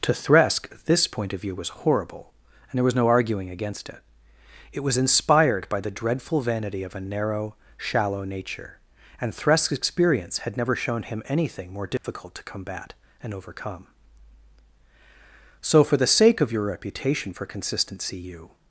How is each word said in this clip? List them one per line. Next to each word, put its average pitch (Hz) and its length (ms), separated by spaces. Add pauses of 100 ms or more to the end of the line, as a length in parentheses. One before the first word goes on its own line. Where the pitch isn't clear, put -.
To 127 100
Thresk - 720
this 170 200
point 101 260
of 92 100
view 98 120
was 90 160
horrible; - 640 (380)
and 127 80
there 123 40
was 123 120
no 120 120
arguing 110 440
against 104 360
it. - 120 (720)
It - 80
was 135 180
inspired 131 720
by 101 100
the 101 120
dreadful 127 500
vanity 110 400
of 92 140
a 98 60
narrow, 107 540 (220)
shallow 98 460
nature, - 560 (400)
and 113 120
Thresk's 147 460
experience 160 640
had 107 180
never 120 180
shown 117 280
him 110 240
anything 135 440
more 98 140
difficult - 480
to - 160
combat 95 460 (260)
and 110 100
overcome. 95 580 (1700)
"So 151 220
for 143 140
the 123 100
sake 220 340
of 120 100
your 107 140
reputation 104 680
for 95 140
consistency - 720
you 87 380 (140)